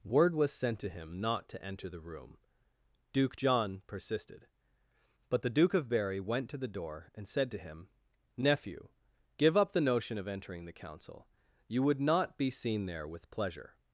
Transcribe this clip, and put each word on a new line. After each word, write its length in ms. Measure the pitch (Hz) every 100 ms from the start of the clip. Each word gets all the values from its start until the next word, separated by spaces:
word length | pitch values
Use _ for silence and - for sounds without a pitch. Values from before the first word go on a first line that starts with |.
Word 300 | 98 127 175
was 180 | 160 147
sent 280 | - 123 113
to 100 | 101
him 320 | 85 82 90
not 280 | 110 117 -
to 120 | -
enter 280 | 95 98 95
the 100 | 85
room. 380 | 82 78 64 76 _ _ _ _ _ _ _
Duke 260 | 135 131 -
John 460 | 131 127 104 95 -
persisted; 600 | 98 - 110 - - _ _ _ _ _ _ _ _ _
but 120 | 127
the 80 | 123
Duke 240 | 113 175
of 140 | 190 123
Berry 320 | 113 101 98
went 300 | 95 120 123
to 80 | 139
the 100 | 127
door 420 | 98 82 76 -
and 140 | - 101
said 220 | 143 131
to 60 | 104
him, 320 | 85 80 85 _ _ _ _ -
"Nephew, 540 | 135 147 101 76 - _ _ _ _ -
give 180 | 156
up 160 | 180 202
the 100 | 180
notion 360 | 139 123 - 107
of 100 | 95
entering 380 | 98 - 85
the 80 | 85
council; 540 | - 78 76 - - - _ _ _ _
you 140 | 117
would 200 | 139 139
not 360 | 139 170 175 -
be 120 | 135
seen 360 | - 120 107
there 220 | 95 82 78
with 240 | 85 -
pleasure." 460 | - 98 82 52 _ _